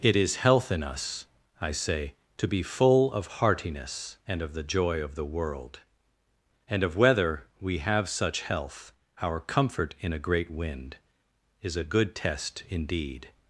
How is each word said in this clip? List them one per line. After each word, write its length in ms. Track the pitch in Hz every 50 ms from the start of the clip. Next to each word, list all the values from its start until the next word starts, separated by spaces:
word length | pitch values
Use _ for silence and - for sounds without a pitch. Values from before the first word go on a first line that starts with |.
It 140 | - 117 101
is 220 | 101 95 90 -
health 340 | - - 127 131 123 - -
in 100 | 95 80
us, 460 | 71 69 67 69 - - - - - _ _ _ _ _ _ _
I 120 | - 78
say, 420 | 76 - - - 85 76 73 76 - _ _ _ _
to 100 | - -
be 140 | 87 101 95 85
full 500 | - - - 131 131 131 131 131 131
of 260 | 117 107 92 - - -
heartiness 760 | 120 107 95 - - 87 76 69 65 - - - - - - _ _ -
and 140 | 95 82
of 120 | 82 73 76
the 80 | 80
joy 400 | 73 73 85 95 90 87 82 80
of 140 | 76 71 71
the 80 | 80 76
world, 560 | 71 78 82 82 78 71 67 64 64 - - _ _ _ _ _ _ _ _ _ _ _ _ _ _ _ _ _ -
and 160 | 107 98 95
of 120 | 87 80
whether 520 | 95 120 131 131 104 90 82 78 73 - _ _ _
we 200 | 98 95 90 82
have 280 | 76 - 104 92 85
such 340 | - - - 104 82 - -
health 500 | - - 95 80 71 71 - - - - _ _ _ _ _ -
our 180 | - 87 80 82
comfort 560 | - - - 143 139 123 - - 82 73 - -
in 140 | - 87 80
a 60 | 78
great 320 | 80 90 87 85 85 -
wind 460 | 80 76 85 78 71 67 65 65 - - _ _ _ _ _ _ _ _ _ _ _ _
is 140 | - 92 78
a 80 | 87
good 320 | 78 76 - 110 110 87 -
test 480 | - - 87 76 73 - - - - - -
indeed. 600 | 95 85 80 76 90 82 76 69 65 71 - - _ _ _